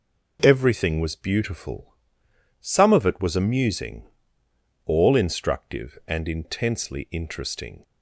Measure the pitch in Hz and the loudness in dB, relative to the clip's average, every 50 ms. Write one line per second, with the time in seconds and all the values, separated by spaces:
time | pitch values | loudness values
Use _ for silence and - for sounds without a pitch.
0 | _ _ _ _ _ _ _ _ - 135 135 131 131 127 110 - - 85 80 80 | _ _ _ _ _ _ _ _ 6 6 6 6 4 0 2 2 -2 -2 0 0
1 | 80 80 - _ - 95 98 107 104 - 85 - - - 57 50 - _ _ _ | -2 -4 -6 _ -4 -2 -2 0 -2 -4 -10 -12 -10 -12 -12 -12 -14 _ _ _
2 | _ _ _ _ _ _ _ _ _ _ _ _ - - - - 196 214 214 156 | _ _ _ _ _ _ _ _ _ _ _ _ -8 -2 4 4 6 6 6 4
3 | 101 92 - - 98 87 82 92 92 107 123 135 131 113 - - 62 57 53 57 | 4 2 0 0 -4 -2 0 0 0 0 0 0 0 -2 -2 -4 -8 -10 -12 -16
4 | - _ _ _ _ _ _ _ _ _ _ _ _ _ _ _ _ - 80 80 | -18 _ _ _ _ _ _ _ _ _ _ _ _ _ _ _ _ -2 2 4
5 | 87 120 139 127 101 82 - - - - 65 - _ _ - 57 57 62 _ - | 4 4 4 4 2 0 -4 -4 -4 -4 -4 -4 _ _ -10 -10 -10 -12 _ -20
6 | _ - 82 82 82 80 80 80 78 _ - - 120 117 113 - - - 67 69 | _ -6 -6 -4 -4 -4 -6 -6 -8 _ -8 -4 -4 -4 -4 -4 -6 -8 -8 -10
7 | - _ - 82 82 80 - - 65 - - - - 55 - - _ _ _ _ | -10 _ -8 -8 -8 -8 -8 -10 -8 -8 -8 -10 -12 -14 -16 -20 _ _ _ _